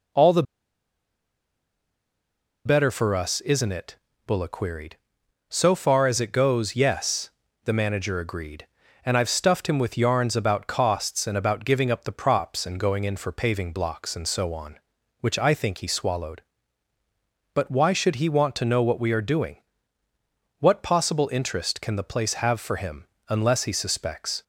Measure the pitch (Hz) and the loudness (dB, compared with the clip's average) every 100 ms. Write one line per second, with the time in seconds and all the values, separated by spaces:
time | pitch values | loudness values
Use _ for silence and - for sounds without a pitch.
0 | _ - 160 170 135 _ _ _ _ _ | _ 6 6 6 0 _ _ _ _ _
1 | _ _ _ _ _ _ _ _ _ _ | _ _ _ _ _ _ _ _ _ _
2 | _ _ _ _ _ _ - 147 139 - | _ _ _ _ _ _ 2 4 4 2
3 | 110 95 90 - - 139 110 87 - - | 0 2 0 -4 0 0 0 -4 -10 -20
4 | _ _ - 101 85 - 92 80 78 - | _ _ -2 -2 -2 -4 -6 -6 -12 -18
5 | _ _ _ _ _ - 170 185 - 135 | _ _ _ _ _ 2 2 4 4 4
6 | 135 117 113 127 135 123 107 117 135 90 | 4 2 0 2 4 2 0 2 2 2
7 | - - - _ _ _ - 110 107 104 | -4 -6 -8 _ _ _ -2 0 0 -2
8 | 92 90 85 87 78 76 - _ _ _ | -4 -4 -6 -8 -10 -14 -20 _ _ _
9 | - 123 120 - 185 175 - 147 120 - | 0 0 2 2 2 2 0 0 0 0
10 | 120 127 120 113 107 104 - - 120 98 | 2 2 0 0 0 0 -2 0 2 0
11 | - - - 101 104 104 107 131 127 117 | -2 -4 -4 0 0 -2 0 0 2 -2
12 | - - 143 110 82 - 90 92 101 98 | -4 -2 2 2 0 -8 -6 -2 0 0
13 | 101 98 95 - 120 101 87 87 85 80 | -2 -4 -6 -2 -2 0 -4 -4 -4 -6
14 | - 87 82 - 90 80 76 73 _ _ | -10 -8 -6 -4 -4 -6 -12 -18 _ _
15 | _ _ 120 - 131 151 110 92 - - | _ _ -4 0 2 2 -2 -4 -6 -4
16 | 98 87 80 82 _ _ _ _ _ _ | -2 -4 -6 -12 _ _ _ _ _ _
17 | _ _ _ _ _ - - 127 160 190 | _ _ _ _ _ -2 0 2 2 4
18 | 190 123 165 147 147 - 120 123 120 113 | 0 0 0 2 0 0 0 2 2 0
19 | 117 110 104 156 90 - _ _ _ _ | 0 0 0 -2 -2 -8 _ _ _ _
20 | _ _ _ _ _ _ 156 202 - 175 | _ _ _ _ _ _ 2 2 0 0
21 | - 151 143 127 131 92 - - - 101 | 2 0 0 0 -2 -4 -4 -6 -4 -4
22 | 95 123 107 - 120 117 - 92 92 73 | -4 -4 -4 0 0 0 -4 -6 -6 -10
23 | - _ - 107 113 123 - 101 - - | -18 _ -4 0 2 2 -2 -4 -4 -4
24 | 82 78 - - | -6 -8 -8 -8